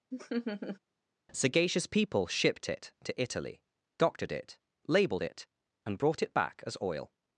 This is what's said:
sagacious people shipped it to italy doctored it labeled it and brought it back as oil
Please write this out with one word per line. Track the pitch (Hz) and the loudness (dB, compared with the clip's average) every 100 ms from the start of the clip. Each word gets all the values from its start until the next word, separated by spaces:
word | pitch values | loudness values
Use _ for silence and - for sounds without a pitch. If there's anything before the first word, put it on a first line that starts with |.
| _ 254 - 240 233 208 - 202 _ _ _ _ _ | _ -12 -4 -4 -4 -6 -8 -10 _ _ _ _ _
sagacious | - 131 165 175 180 - | 0 4 4 4 0 2
people | 208 208 107 87 | 2 2 2 0
shipped | - 156 - - | 2 2 2 -4
it | 80 - _ | -6 -8 _
to | - - | -8 -4
italy | 123 90 67 - _ _ _ - | -4 -4 -6 -10 _ _ _ 0
doctored | 160 - - | 0 0 -6
it | 76 - - _ _ - | -6 -8 -20 _ _ 2
labeled | 175 180 92 | 2 4 0
it | 87 - - _ _ _ | -4 -8 -18 _ _ _
and | - 98 | -6 0
brought | 147 156 | 0 2
it | - | 0
back | - 82 - - | 0 0 -4 -10
as | - | -4
oil | 95 73 62 _ _ | -2 -4 -8 _ _